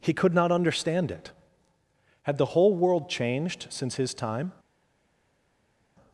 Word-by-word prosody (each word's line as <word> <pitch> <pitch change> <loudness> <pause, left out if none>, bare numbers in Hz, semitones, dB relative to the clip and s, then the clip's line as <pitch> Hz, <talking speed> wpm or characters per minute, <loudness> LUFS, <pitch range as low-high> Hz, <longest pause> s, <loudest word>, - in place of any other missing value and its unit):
He 165 - +1
could 185 +3 +2
not 175 0 +4
understand 170 -1 +1
it. - - -14 0.9
Had 145 0 -2
the 140 - +3
whole 185 +9 +5
world 175 -4 +1
changed 135 +9 -3
since 130 -4 -6
his 130 -2 -2
time? 140 - -5
165 Hz, 125 wpm, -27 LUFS, 140-180 Hz, 0.9 s, whole